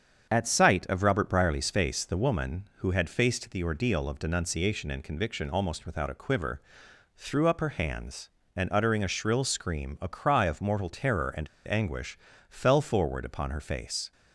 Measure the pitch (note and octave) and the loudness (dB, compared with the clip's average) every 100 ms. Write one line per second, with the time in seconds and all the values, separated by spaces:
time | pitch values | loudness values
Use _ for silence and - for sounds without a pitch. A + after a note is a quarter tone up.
0 | _ _ _ A#2 - - F#3 F2+ - F#2+ | _ _ _ 0 2 6 6 6 2 2
1 | G2+ G2 - F2+ F2+ C#2+ - G#2 D2 - | 4 4 2 4 4 2 0 0 0 -2
2 | - F2+ C3 F#2+ C2 E2 G2+ _ F#2+ F#2 | -2 0 0 0 -2 -6 -10 _ -2 0
3 | E2 - B2 A#2+ - G2 E2+ D#2 B2 E2 | 0 2 2 0 -8 -4 -2 0 0 0
4 | C#2 D2 D#2+ F2 E2 D#2+ F#2+ G#2+ D2+ C2+ | -2 -4 -2 0 0 0 -2 -2 -6 -6
5 | - D#2 A2+ - D2 F2 F#2+ D#2+ - D#2+ | -6 -4 -4 -4 -2 0 -2 -4 -8 -4
6 | C#2+ C2 - C3 C#2 C2 _ - - - | -4 -6 -2 -2 -2 -8 _ -20 -20 -20
7 | _ _ - C#3+ E3 E3 D#3 - D#2+ A#1 | _ _ -4 2 2 2 -2 -2 -4 -4
8 | A#1+ - - _ _ - F#2 G#2 A2+ A2 | -8 -12 -16 _ _ -4 0 2 2 2
9 | F#2+ - A2 A#2+ C3 - F#2 D#2 C2+ C#2+ | 0 -2 0 0 0 -2 -2 -4 -4 -8
10 | - - D3 C#3 F2+ D2+ G2+ G#2 F#2 - | -10 -2 2 4 2 0 -2 0 -2 -2
11 | C3+ G2 C2+ - D2+ _ - G#2+ G2+ C2 | 0 2 0 -4 -8 _ -2 0 0 -4
12 | B1 - - - _ - B2+ D3 C#3+ A2 | -8 -12 -20 -20 _ 0 4 4 4 2
13 | D2+ C2 - - C2+ D2 - C2+ A1 - | 2 -2 -6 -6 -4 -4 -4 -6 -4 -8
14 | - _ _ | -8 _ _